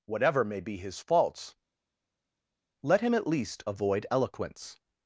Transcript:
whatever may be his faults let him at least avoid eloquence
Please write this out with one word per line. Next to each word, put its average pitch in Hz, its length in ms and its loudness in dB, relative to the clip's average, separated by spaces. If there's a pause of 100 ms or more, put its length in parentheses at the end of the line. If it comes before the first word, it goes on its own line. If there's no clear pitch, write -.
whatever 123 360 2
may 104 180 -2
be 101 160 -6
his 92 220 -10
faults - 580 0 (1300)
let 175 180 4
him 240 140 2
at 226 120 0
least 147 380 -2
avoid 101 460 0
eloquence 117 680 -2 (300)